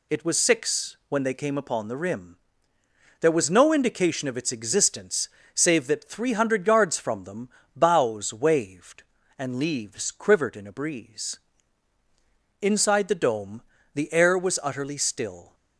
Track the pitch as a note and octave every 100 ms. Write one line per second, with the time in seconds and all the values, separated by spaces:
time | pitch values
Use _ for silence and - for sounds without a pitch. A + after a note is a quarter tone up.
0 | _ D3+ E3 D#3 - A#3 - - - -
1 | _ C#3+ C3+ C3 D3 C#3+ C3+ A#2+ G#2 C3
2 | F3+ B2 F2 F2 _ _ _ _ _ _
3 | _ _ E3 E3 C#3 G3+ D#4 D#4 A#3+ -
4 | F3+ - C#3+ A#2+ - A2+ A2+ G3 - -
5 | F2+ - - _ _ - F3 E3 C3 D3
6 | - - B3 G#3 A3+ A3 F3 A3 F#3+ -
7 | - G#2+ F#2 G#2 B2+ _ _ C3 E3 E3+
8 | A#2+ G#2+ G2 G#2+ D3+ D3+ G2 F#2 - -
9 | _ _ _ - C3 B2 D#3+ C#3 G2+ -
10 | - _ - G3+ B2 G#2 G2+ G2 D3+ C3
11 | - G#2+ - - _ _ _ _ _ _
12 | _ _ _ _ _ _ G3+ G#3 - G#3
13 | F#3+ F#3+ C#3+ G#2+ G2 A2+ _ _ _ C#3+
14 | D#3 E3 F3 F#3 F3+ - C#3+ C3+ C#3 C#3+
15 | - - G#2+ F2 F2 _ _